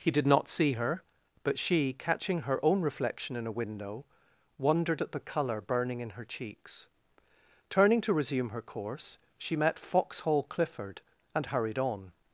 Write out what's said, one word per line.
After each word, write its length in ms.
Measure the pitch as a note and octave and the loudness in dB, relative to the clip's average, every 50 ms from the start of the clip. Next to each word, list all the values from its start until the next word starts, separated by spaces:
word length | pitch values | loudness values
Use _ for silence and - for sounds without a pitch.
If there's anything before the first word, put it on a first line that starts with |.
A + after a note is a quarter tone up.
He 80 | - E3 | 0 2
did 160 | C3 D3 C3+ | 2 4 6
not 240 | C#3 C#3 C#3 - - | 6 6 6 6 0
see 220 | - - D#3+ D3 B2 | 0 2 2 2 2
her, 300 | A2 A#2+ B2+ D#3+ - _ _ _ _ _ _ _ _ _ | 0 0 -2 -2 -4 _ _ _ _ _ _ _ _ _
but 160 | D3 C#3 - | -2 -2 0
she, 340 | - - F#3 E3 C#3+ C3+ C3 | 0 0 2 2 2 0 -2
catching 480 | - - E3+ E3 D#3+ - - F#3 E3+ | -4 -2 -2 -2 0 0 -2 -2 -2
her 180 | A2 C3 C3+ - - | 0 0 0 2 4
own 160 | D#3+ F#3+ G3 | 4 4 4
reflection 540 | F3 D3 - - C3+ A2+ - - - - B2+ | 0 -2 -2 -2 -4 -4 -2 -6 -8 -6 -6
in 100 | A#2+ A2+ | -4 -4
a 60 | A2+ | -4
window, 520 | G2+ A#2 A#2 G#2 G#2+ G2+ G2+ G2 G#2 A#2+ D3 _ _ _ _ _ _ _ _ _ _ | -4 -4 -4 -4 -6 -8 -8 -8 -8 -10 -12 _ _ _ _ _ _ _ _ _ _
wondered 420 | - C3 C#3+ D#3+ E3+ E3+ E3 D#3+ C#3 | 0 2 2 4 4 2 0 0 -2
at 120 | - - | -2 -4
the 80 | - D3 | -4 -8
colour 420 | _ - - D#3 C#3+ B2 A2+ G#2+ | _ -4 -2 -2 0 0 -2 -4
burning 400 | F#2+ - B2+ B2 B2 B2 B2 A#2+ | -2 0 0 0 0 0 -4 -6
in 100 | A#2+ A2+ | -6 -8
her 140 | F#2+ A#2+ A2+ | -10 -12 -12
cheeks. 640 | - - - B2+ G#2+ - _ _ - - - - _ _ _ _ _ _ _ _ _ _ _ _ _ _ _ _ _ | -12 -10 -10 -10 -10 -10 _ _ -14 -14 -14 -14 _ _ _ _ _ _ _ _ _ _ _ _ _ _ _ _ _
Turning 320 | - F#3+ G3 G3+ A3+ A#3 | 4 6 8 8 6 4
to 100 | - - | 4 2
resume 380 | F#3+ D#3 C#3 B2 C#3 B2+ B2 A2 | 2 2 0 0 -2 -2 -2 -2
her 140 | G2 A#2 - | -6 -10 -10
course, 560 | - - A2+ G2+ G#2 B2 - - - - _ _ _ _ | -10 -10 -8 -6 -6 -8 -8 -10 -14 -14 _ _ _ _
she 180 | _ - - E3 | _ -6 -4 -2
met 240 | D3+ D3+ D#3+ - - | 2 2 0 0 -2
Foxhall 680 | - - - F3+ - - - - - D#3+ D3+ D3 C3 | -10 2 2 2 2 2 -8 -6 0 2 2 2 0
Clifford, 580 | _ - - E3 - - - G#2 G2 F#2 - _ _ _ _ _ _ _ | _ -2 -2 -2 -2 -2 -10 -10 -10 -10 -16 _ _ _ _ _ _ _
and 120 | D#3 C#3+ - | -6 -4 -2
hurried 300 | C#3 B2+ A2+ A2 G#2+ C3 | -2 0 0 0 0 -2
on. 340 | C3 C3 A2 G2 F#2+ F#2 _ _ _ _ | -2 -2 -2 -6 -10 -16 _ _ _ _